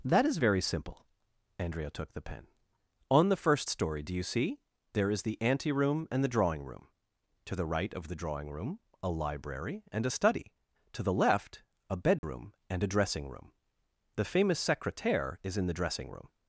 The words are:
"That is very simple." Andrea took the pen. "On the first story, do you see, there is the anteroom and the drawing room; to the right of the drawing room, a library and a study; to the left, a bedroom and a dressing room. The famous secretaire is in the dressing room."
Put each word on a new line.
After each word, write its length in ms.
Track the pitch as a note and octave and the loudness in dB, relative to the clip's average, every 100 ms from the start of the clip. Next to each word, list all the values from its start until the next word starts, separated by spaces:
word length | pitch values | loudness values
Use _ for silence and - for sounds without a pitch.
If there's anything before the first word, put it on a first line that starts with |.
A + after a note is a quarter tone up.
"That 220 | B2+ F3+ | 4 2
is 120 | C#4+ | 4
very 260 | G3+ A#2 F#2+ | 4 4 4
simple." 460 | - D#2+ - - _ _ _ _ _ - | 2 -2 -4 -12 _ _ _ _ _ -6
Andrea 320 | F2 D#2+ D2 | -4 -2 -6
took 220 | - - | -6 -8
the 80 | - | -8
pen. 260 | - - - _ _ _ _ _ _ | -10 -12 -14 _ _ _ _ _ _
"On 180 | C#3 F#3+ | 4 4
the 140 | F#3+ | 2
first 260 | E3 C#3+ - | 2 2 0
story, 360 | - E2 D2+ | -2 -2 -2
do 100 | D2+ | -2
you 100 | F2+ | -4
see, 380 | F2 A#2 D#3 D4 _ _ _ | -2 -2 -2 -4 _ _ _
there 180 | G#2+ G2 | 0 2
is 120 | G#2 | 0
the 180 | A2 A2 | -2 0
anteroom 680 | A#2 C3+ D#3 C#3 C#3 D3+ D#3+ | 0 2 0 2 2 0 0
and 120 | B2+ | 0
the 120 | C3+ | 2
drawing 300 | A#2+ F2+ D#2 | 4 2 2
room; 240 | C2+ G1+ - _ _ _ _ _ - | -6 -12 -18 _ _ _ _ _ -6
to 100 | F2 | -4
the 80 | |
right 300 | D#2+ D#2+ F#2 | 0 0 -2
of 140 | - D#2 | -6 -8
the 80 | E2+ | -6
drawing 340 | E2 C#2+ D2 | -4 -4 -6
room, 300 | D2 A2 G#3+ _ _ | -6 -6 -8 _ _
a 60 | F#2 | -4
library 760 | D#2+ D2+ D2+ C#2+ C2+ F2 G#3 - | -2 -2 -4 -6 -6 -6 -8 -8
and 140 | A2 | -4
a 60 | B2 | -4
study; 440 | - G#3 A3+ - _ _ _ _ | 2 2 2 -8 _ _ _ _
to 100 | - | -4
the 100 | G2 | 0
left, 480 | F#2+ F#3+ G2+ - - _ _ _ | 2 4 4 0 -20 _ _ _
a 80 | F#2+ | 0
bedroom 580 | D#3 F#3 D2+ B1+ G#2 _ _ | 2 2 0 -10 -12 _ _
and 140 | F#2 | -2
a 60 | F#2+ | 2
dressing 400 | G2+ G2 - C#2 | 2 2 -2 -8
room. 240 | B1 - _ _ _ _ _ _ - | -12 -16 _ _ _ _ _ _ -4
The 80 | |
famous 340 | G#2 F#3 G3+ E3 | 0 2 4 2
secretaire 800 | - D3+ G2+ - A3+ B2 C2+ E2 | 0 0 -2 -4 -2 0 -2 -6
is 120 | G2 G2 | -4 0
in 100 | F2+ | 0
the 140 | E2 | 0
dressing 300 | E2+ - B1+ | -2 -2 -8
room." 180 | G1+ - _ | -12 -16 _